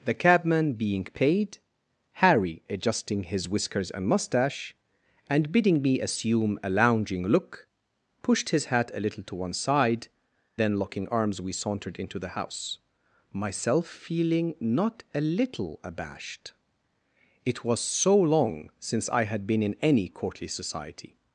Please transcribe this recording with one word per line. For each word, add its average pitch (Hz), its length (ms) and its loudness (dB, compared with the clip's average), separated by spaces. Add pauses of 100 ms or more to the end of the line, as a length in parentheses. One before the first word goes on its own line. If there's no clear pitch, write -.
The 117 120 -2
cabman 165 580 4
being 104 300 0
paid, 175 560 0 (540)
Harry 107 540 4
adjusting 104 560 -2
his 90 240 -4
whiskers 98 440 -2
and 95 160 -4
mustache, 143 680 0 (540)
and 147 220 2
bidding 185 300 4
me 131 200 2
assume 110 640 0
a 98 80 -2
lounging 101 560 4
look, - 400 0 (560)
pushed - 260 2
his 151 160 0
hat 120 300 0
a 107 40 -4
little 101 240 -4
to - 120 -10
one 90 180 -4
side, 117 540 2 (520)
then 104 180 2
locking 98 300 -4
arms, 107 320 0
we 92 120 -6
sauntered 98 460 -6
into 95 200 -8
the 90 180 -8
house; - 400 -8 (560)
myself 117 540 0
feeling 165 760 -2
not 156 420 0 (120)
a 147 80 0
little 156 600 -2
abashed; 85 680 -12 (960)
it - 180 -4
was 117 160 0
so - 340 2
long 151 540 2 (100)
since - 300 -4
I 120 160 0
had 107 220 -4
been 110 160 2
in 101 180 0
any 135 300 2
courtly - 380 -8
society. - 680 -12 (180)